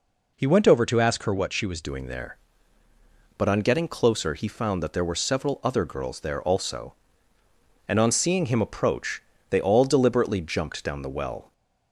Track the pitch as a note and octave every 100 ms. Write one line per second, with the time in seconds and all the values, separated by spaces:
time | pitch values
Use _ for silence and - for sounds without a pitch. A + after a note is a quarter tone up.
0 | _ _ _ _ C3+ F#3 G#3 C3 A2+ A#2
1 | A#2 - - G2 F2 - G2+ E2+ - C2+
2 | B1+ B1 A#1 - _ _ _ _ _ _
3 | _ _ _ - G2 G2+ G#2 B2+ E3 -
4 | A#2+ A2 E2 D2+ G#2+ - A2 F#2 D#2+ F2+
5 | F2 E2+ - C3+ C#3+ C3+ B2+ A#2+ E2 C#2
6 | C2 - D#2 C#2 - F#2+ - A#1 A#1+ _
7 | _ _ _ _ _ _ _ _ - G#2
8 | A2+ - E3+ F#3 C#3 A#2 G2+ - B2 C2+
9 | - - _ _ _ F#2+ F#2+ A2 C3+ C#3+
10 | B2 A#2+ - G2+ D#2 - D2+ - - C#2+
11 | C2+ C2+ C2+ A1+ - _ _ _ _